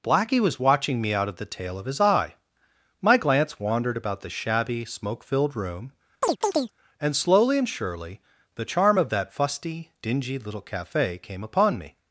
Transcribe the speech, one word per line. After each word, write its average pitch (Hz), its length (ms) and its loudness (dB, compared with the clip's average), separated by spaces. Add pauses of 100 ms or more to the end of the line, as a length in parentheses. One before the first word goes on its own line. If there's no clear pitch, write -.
Blackie 220 380 2
was 180 180 0
watching 135 400 2
me 107 140 0
out 101 160 2
of 98 60 -8
the 107 100 -8
tail 92 320 -8
of 104 80 -10
his 135 160 -4
eye. 165 340 2 (640)
My 226 160 6
glance 147 420 2
wandered 113 380 0
about 104 240 -2
the - 80 -10
shabby, 117 560 -2
smoke - 380 -6
filled 139 320 0
room, 95 380 -6 (1080)
and 147 160 -2
slowly 233 420 4
and 254 80 0
surely 87 540 -8 (340)
the 113 100 -6
charm 196 360 2
of 156 120 2
that 101 240 -2
fusty, 160 600 -6 (100)
dingy 127 380 -4
little 107 220 -8
cafe 92 580 -4
came 95 240 -10
upon 185 340 0
me. 78 200 -14 (140)